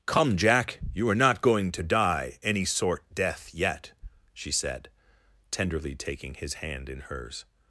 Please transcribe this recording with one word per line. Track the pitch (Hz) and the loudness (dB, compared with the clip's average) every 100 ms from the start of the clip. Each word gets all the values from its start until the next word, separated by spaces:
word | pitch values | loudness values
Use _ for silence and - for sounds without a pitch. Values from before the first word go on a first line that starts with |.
"Come, | - 165 151 | 2 4 4
Jack, | 92 107 123 110 - - | 4 6 4 2 -6 -6
you | 92 117 | -2 0
are | |
not | 104 135 120 | 4 4 6
going | 127 107 95 | 4 4 0
to | 90 | -2
die | 85 113 98 78 65 - | 0 2 4 2 -4 -6
any | 107 101 | -2 0
sort | 92 - 92 85 _ | 0 0 0 -2 _
death | - 92 - - | -2 -2 -4 -12
yet," | 82 92 - - _ - _ _ | -2 -2 -2 -14 _ -18 _ _
she | - - | -14 -4
said, | - 71 64 - _ _ _ _ _ _ | -2 -2 -6 -12 _ _ _ _ _ _
tenderly | - 92 80 76 | -2 -2 -2 -4
taking | 67 - 73 69 | -8 -8 -8 -10
his | 64 71 | -10 -8
hand | - 78 67 67 | -8 -8 -8 -10
in | 67 | -12
hers. | - 67 58 - - _ _ | -10 -10 -10 -14 -18 _ _